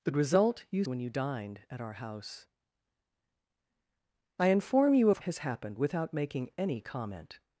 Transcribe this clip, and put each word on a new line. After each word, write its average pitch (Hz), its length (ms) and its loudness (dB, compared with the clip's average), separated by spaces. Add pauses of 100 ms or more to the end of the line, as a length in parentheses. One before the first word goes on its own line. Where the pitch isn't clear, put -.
The - 80 0
result 180 600 4
you 196 160 0
when 127 120 -4
you 123 120 -4
dined 113 580 -4
at 123 100 -12
our 110 220 -10
house. 107 460 -12 (1900)
"I 185 100 4
inform 262 460 4
you 226 160 6
of 202 160 2
has - 260 -6
happened 107 320 -6
without 156 340 -2
making 147 460 -4
any 175 220 -2
comment. 101 580 -8 (220)